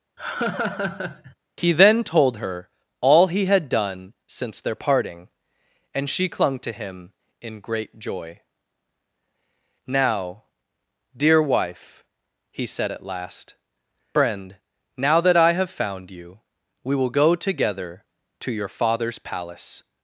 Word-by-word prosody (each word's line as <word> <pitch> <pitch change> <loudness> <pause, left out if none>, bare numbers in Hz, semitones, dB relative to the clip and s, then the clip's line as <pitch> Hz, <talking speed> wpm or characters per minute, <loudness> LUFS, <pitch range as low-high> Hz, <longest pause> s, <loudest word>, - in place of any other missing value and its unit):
He 175 0 +3
then 210 +7 +8
told 140 -8 +3
her 90 -3 -7 0.3
all 155 +8 +8
he 190 +2 -1
had 190 -6 +3
done 95 -4 -3
since - - -5
their - - -4
parting, 85 +1 -1 0.7
and 140 0 -2
she 185 +5 +3
clung 135 -4 0
to 120 - -5
him 95 -5 -11 0.3
in 110 -2 -10
great 110 +1 -6
joy.' 85 -5 -8 1.5
Now, 110 -8 -1 0.7
dear 155 +3 +6
wife," 90 - -2 0.5
he - - -5
said - - -2
at - - -8
last;' 90 -1 -8 0.6
friend 95 -2 0 0.4
now 150 +6 +4
that 180 -1 +5
I 170 0 +6
have 185 0 -1
found 100 - -6
you, 90 +2 -16 0.4
we 135 +2 -1
will 130 -1 +1
go 145 +7 +4
together 100 - -2 0.4
to - - -5
your 105 -3 -3
father's 115 +3 -2
palace.' 85 -1 -5
115 Hz, 125 wpm, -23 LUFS, 95-160 Hz, 1.5 s, then